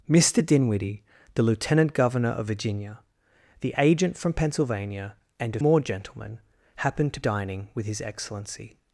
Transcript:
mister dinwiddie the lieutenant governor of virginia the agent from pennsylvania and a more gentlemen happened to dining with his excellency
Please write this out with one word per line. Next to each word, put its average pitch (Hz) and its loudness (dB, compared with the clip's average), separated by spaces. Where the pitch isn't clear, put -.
mister 165 6
dinwiddie 107 0
the 123 2
lieutenant 147 2
governor 123 0
of 113 -6
virginia 107 -6
the 135 -4
agent 165 4
from 170 -2
pennsylvania 104 -2
and 113 -4
a 110 -2
more 151 4
gentlemen 104 -8
happened 139 0
to 135 -12
dining 101 -4
with 110 -6
his 104 -6
excellency - -12